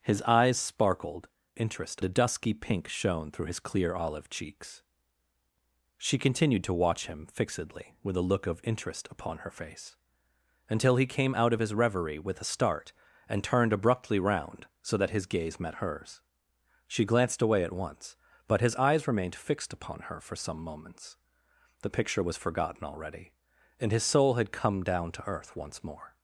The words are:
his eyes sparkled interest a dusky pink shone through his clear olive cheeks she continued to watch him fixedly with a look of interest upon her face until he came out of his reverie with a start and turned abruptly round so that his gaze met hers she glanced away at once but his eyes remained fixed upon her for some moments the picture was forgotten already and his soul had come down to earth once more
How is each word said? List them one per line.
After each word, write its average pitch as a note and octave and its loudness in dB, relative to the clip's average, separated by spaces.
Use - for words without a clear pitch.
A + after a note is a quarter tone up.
his G#2 2
eyes A#2+ 6
sparkled F2+ 0
interest - -4
a F#2 0
dusky A#2+ 2
pink - -4
shone E2 -2
through E2+ -6
his E2 -6
clear F2 0
olive D#2+ -4
cheeks - -12
she - -2
continued B2+ 4
to F#2 -2
watch E2+ 2
him D#2 -12
fixedly - -6
with F#2+ -2
a F2+ 2
look F#2+ 2
of E2+ -4
interest - -6
upon E2 -8
her - -12
face - -16
until B2+ 4
he C3 4
came C3 0
out A#2 4
of A2 0
his G#2+ 0
reverie F#2 0
with F#2 -6
a - -12
start - -2
and G#2 -2
turned A#2+ 4
abruptly G#2+ 2
round F#2 -2
so - -2
that F#2+ 2
his G2 -2
gaze E2 -4
met D#2+ -6
hers - -8
she - 0
glanced A#2 4
away G#2+ 4
at E2+ -2
once F2+ -8
but G#2+ 4
his A#2 2
eyes C#3+ 2
remained G2+ -2
fixed - -6
upon D#2 -12
her - -12
for - -12
some D#2+ -8
moments D#2+ -14
the G#2 -4
picture G#2+ -2
was E2+ -2
forgotten E2+ -4
already D#2+ -12
and A2+ 0
his A2+ 2
soul C#3 4
had A#2 0
come G2+ 0
down F2 -2
to - -12
earth F2+ -6
once D2 -12
more - -12